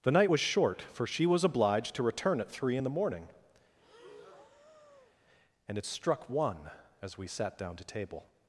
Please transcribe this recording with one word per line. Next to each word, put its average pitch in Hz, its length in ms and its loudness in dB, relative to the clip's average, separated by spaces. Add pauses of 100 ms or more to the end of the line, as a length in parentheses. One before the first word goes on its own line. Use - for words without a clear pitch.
The 127 80 4
night 185 200 6
was 156 100 4
short, 117 420 2
for - 240 -6
she 156 200 0
was 175 180 4
obliged 113 520 2
to 131 80 -2
return 139 360 0
at 104 100 -4
three 127 280 -2
in 131 80 -2
the 131 60 -2
morning, 135 400 -4 (2250)
and 104 120 -6
it - 80 -8
struck - 440 -4
one 110 400 -2 (320)
as 98 160 -12
we 95 100 -10
sat 101 300 -6
down 90 200 -8
to 92 80 -14
table. 92 400 -8 (240)